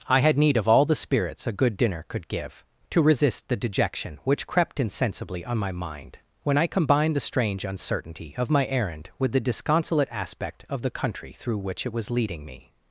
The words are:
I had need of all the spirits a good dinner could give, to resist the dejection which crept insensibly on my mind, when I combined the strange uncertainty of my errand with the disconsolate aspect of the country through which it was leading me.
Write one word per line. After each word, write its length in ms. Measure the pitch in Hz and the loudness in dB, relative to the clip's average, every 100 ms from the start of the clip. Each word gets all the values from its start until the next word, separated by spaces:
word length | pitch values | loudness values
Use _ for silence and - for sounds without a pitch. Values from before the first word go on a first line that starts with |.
| - | 2
I 140 | 131 | 4
had 160 | 147 139 | 4 4
need 200 | 151 120 | 4 4
of 100 | 104 | 6
all 180 | 117 | 6
the 100 | 147 | 6
spirits 500 | 151 - 123 87 - | 2 2 0 0 -4
a 60 | - | -6
good 260 | 101 127 101 | 0 0 2
dinner 280 | 113 82 - | 0 0 -6
could 200 | 110 80 | -10 -6
give, 360 | 87 73 - _ _ _ | -6 -6 -12 _ _ _
to 140 | 175 | 4
resist 460 | 151 143 143 - - | 4 6 4 2 -4
the 60 | |
dejection 640 | 113 113 98 101 - 87 76 | -2 0 0 0 -2 -8 -6
which 240 | - 143 - | -2 0 2
crept 320 | - 170 - | 0 0 -2
insensibly 680 | 117 - 117 - 92 - | -2 0 0 -2 -6 -6
on 140 | 101 117 | -2 -2
my 120 | 98 | -2
mind, 460 | 90 85 73 67 - _ _ | -4 -6 -8 -14 -20 _ _
when 160 | 143 143 | 0 0
I 80 | |
combined 500 | 170 190 143 147 160 | 2 0 2 4 4
the 60 | 143 | 0
strange 440 | - - 113 95 | 0 0 0 -2
uncertainty 680 | 98 95 - 101 82 80 78 | -6 -4 -2 -2 -4 -12 -10
of 140 | - 123 | -6 0
my 160 | 147 | 0
errand 460 | 131 131 95 78 - _ | 0 -2 -2 -6 -14 _
with 120 | 131 | 0
the 80 | 123 | 0
disconsolate 680 | 117 - - 160 - 156 135 | 0 -2 0 0 2 0 0
aspect 540 | 113 92 - 85 _ - | -2 -6 -4 -8 _ -8
of 120 | 131 | -4
the 100 | 123 | -4
country 400 | - 127 - 135 | -2 -4 -6 -12
through 280 | - - 107 | -10 -4 -4
which 260 | 95 92 | -4 -4
it 80 | 120 | -4
was 160 | 113 110 | -4 -2
leading 360 | 120 107 82 | -2 -2 -6
me. 260 | 73 65 _ _ _ | -10 -16 _ _ _